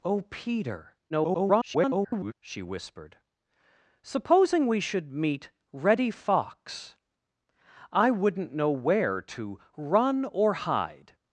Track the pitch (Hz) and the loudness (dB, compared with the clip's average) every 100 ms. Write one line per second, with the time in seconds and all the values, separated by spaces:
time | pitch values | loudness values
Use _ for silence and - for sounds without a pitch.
0 | 180 202 190 - 233 233 143 87 - _ | -2 -4 -4 -12 -6 -4 -4 -8 -14 _
1 | _ 156 156 180 196 208 - 147 269 190 | _ -2 0 0 4 2 4 0 2 0
2 | 202 214 139 - - 104 87 92 - - | -2 -4 -6 -10 -14 -10 -8 -8 -10 -18
3 | 76 _ _ _ _ _ _ _ _ _ | -20 _ _ _ _ _ _ _ _ _
4 | - 254 - 359 370 349 254 220 - 196 | -8 -8 4 6 6 4 2 0 0 -4
5 | 151 139 156 139 - _ _ 139 175 214 | -4 -2 -2 -2 -8 _ _ -2 2 2
6 | 247 - - 185 98 - - - - _ | 2 -2 2 2 0 -12 -16 -16 -16 _
7 | _ _ _ _ _ _ _ - - 185 | _ _ _ _ _ _ _ -20 -2 2
8 | 233 214 202 180 165 147 151 139 123 208 | 2 4 0 0 -6 -2 0 0 0 2
9 | 131 95 - - 107 98 _ - 147 196 | 0 -2 -6 -10 -10 -10 _ -12 0 2
10 | 262 269 269 185 214 196 175 120 82 - | 2 -2 -4 0 0 0 -2 -2 -2 -10
11 | - _ _ | -20 _ _